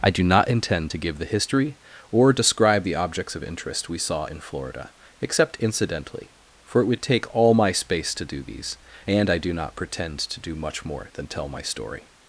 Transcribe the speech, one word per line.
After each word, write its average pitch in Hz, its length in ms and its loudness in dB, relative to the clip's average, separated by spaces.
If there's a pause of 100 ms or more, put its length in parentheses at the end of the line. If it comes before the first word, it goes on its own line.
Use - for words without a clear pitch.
I 104 60 8
do 92 140 2
not 92 240 6
intend 92 440 0
to 85 80 -6
give 78 200 -4
the 80 80 -6
history 135 520 0 (340)
or 127 220 8
describe 107 520 4
the 85 120 -2
objects 87 400 -4
of 78 80 -8
interest - 460 -8
we 85 100 -6
saw 78 260 -2
in 78 160 -10
Florida, 65 500 -8 (300)
except - 360 0
incidentally, - 720 -4 (340)
for - 160 2
it 101 60 2
would 117 160 0
take 120 320 0
all 117 200 6
my 107 160 6
space - 440 -2
to 85 100 -8
do 71 180 -10
these, - 340 -12 (300)
and 101 240 2
I 87 80 2
do 87 140 -2
not 82 240 -6
pretend 82 420 -6
to - 220 -8
do 82 140 -8
much 78 300 -6
more 71 280 -8
than 71 140 -10
tell 71 220 -8
my 65 140 -10
story. - 460 -8 (200)